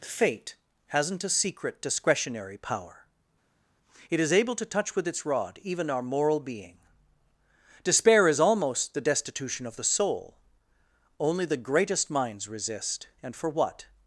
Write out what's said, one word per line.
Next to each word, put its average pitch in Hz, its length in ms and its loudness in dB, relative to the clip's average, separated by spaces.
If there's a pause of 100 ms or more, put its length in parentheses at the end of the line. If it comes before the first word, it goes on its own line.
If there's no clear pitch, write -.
Fate - 500 -2 (320)
hasn't 165 360 -2
a 196 60 -4
secret - 520 -2
discretionary 117 760 0
power. - 500 -8 (1040)
It 160 100 2
is 156 120 2
able 233 240 4
to 226 80 -6
touch - 300 -4
with 170 120 -2
its - 180 -6
rod 120 380 -2
even 175 260 -4
our 127 140 -2
moral 147 360 2
being. 107 380 -12 (1040)
Despair 196 460 6
is 143 100 2
almost 165 540 2
the 147 80 -4
destitution 127 680 -4
of 113 100 -10
the 120 60 -10
soul. 107 540 -2 (800)
Only 170 260 0
the 147 120 0
greatest 160 540 0
minds 113 360 -2
resist, 107 600 -8 (140)
and 127 120 -10
for 165 140 -4
what? 143 380 -2 (200)